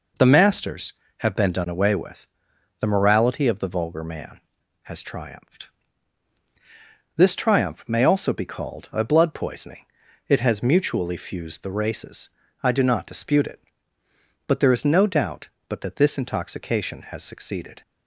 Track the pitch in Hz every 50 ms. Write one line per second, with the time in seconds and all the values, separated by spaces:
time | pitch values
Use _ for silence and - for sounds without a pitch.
0 | _ _ _ _ 131 123 135 160 190 208 202 - - 98 73 - - - _ _
1 | _ _ _ _ - 113 95 - 104 92 85 92 90 85 85 87 98 104 104 87
2 | - - - - - _ _ _ _ _ _ _ _ _ _ _ - 107 104 101
3 | 98 101 104 110 117 123 123 - 147 123 104 101 - 90 92 90 85 82 87 82
4 | 80 82 80 80 - - - - _ _ _ _ _ _ _ _ _ - 87 -
5 | - - - 90 78 71 69 - _ _ _ _ - _ _ _ _ _ _ _
6 | _ _ _ _ _ _ _ _ _ _ _ _ _ _ - - - - _ _
7 | _ _ _ - 175 190 - - - 226 208 156 98 82 76 - - - 117 117
8 | 123 151 190 190 - - 107 - 95 - - - 80 65 - 78 - _ - 107
9 | 113 113 151 160 170 165 _ - - 73 - - - - - - _ _ _ _
10 | _ _ _ _ _ _ 143 117 117 127 110 101 120 123 151 190 180 - - 104
11 | 90 87 90 85 - - - 90 85 80 - - - 95 92 104 107 110 110 -
12 | - - - - - - _ _ _ _ _ _ - 127 120 135 131 131 120 95
13 | - - - - - - 147 147 - - - _ _ _ _ _ _ _ _ _
14 | _ _ _ _ _ _ _ _ _ - - - - 131 127 120 - 147 151 180
15 | 208 196 - 151 113 82 71 - - - _ _ _ _ 104 - - 92 _ -
16 | 139 147 - - 123 - - 92 85 - - - - - 123 110 95 - - -
17 | - - - - - - - - - - 104 90 - - - - _ _ _ _
18 | _